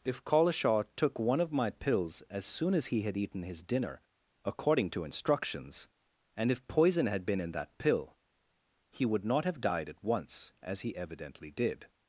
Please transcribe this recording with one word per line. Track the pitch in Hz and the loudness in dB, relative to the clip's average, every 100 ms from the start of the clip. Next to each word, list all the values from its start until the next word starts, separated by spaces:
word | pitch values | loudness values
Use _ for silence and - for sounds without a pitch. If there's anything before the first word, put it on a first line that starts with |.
If | 131 127 | -4 -4
Collishaw | - 156 170 160 127 107 104 | 4 4 6 4 4 4 0
took | - 151 - | 0 0 2
one | 113 143 | 2 2
of | 170 | 2
my | 143 113 | 2 0
pills | - 143 110 85 - - | 0 2 2 0 -6 -8
as | 101 | -6
soon | - - 170 | -2 -2 2
as | 185 - | 0 2
he | 117 | 0
had | 104 98 | 0 -2
eaten | 101 98 | -2 -4
his | 87 85 | -6 -8
dinner, | 85 127 98 67 _ _ _ _ 101 | -2 -2 -2 -8 _ _ _ _ -6
according | - 151 151 92 | -2 2 2 2
to | 92 | -4
instructions, | 78 - - 147 - 76 67 - - _ _ _ _ - | -4 -4 0 0 0 -8 -10 -12 -14 _ _ _ _ -2
and | 117 | 0
if | 160 - | 0 0
poison | - 170 170 120 | 4 4 4 0
had | 101 92 | 0 -2
been | 98 | -2
in | 85 | -2
that | 80 73 _ | -6 -8 _
pill, | 151 101 67 _ _ _ _ _ _ _ _ | 0 0 -2 _ _ _ _ _ _ _ _
he | - | -2
would | 120 107 104 | 0 0 2
not | 135 | 0
have | 175 156 | 0 -2
died | 107 87 76 | -2 -2 -4
at | 73 | -6
once | 101 113 71 - - _ | -2 -2 -2 -10 -10 _
as | - 98 | -8 -6
he | 120 90 | -4 -6
evidently | 85 80 73 - 78 | -8 -8 -12 -12 -12
did. | 95 117 64 - _ | -2 -2 -2 -14 _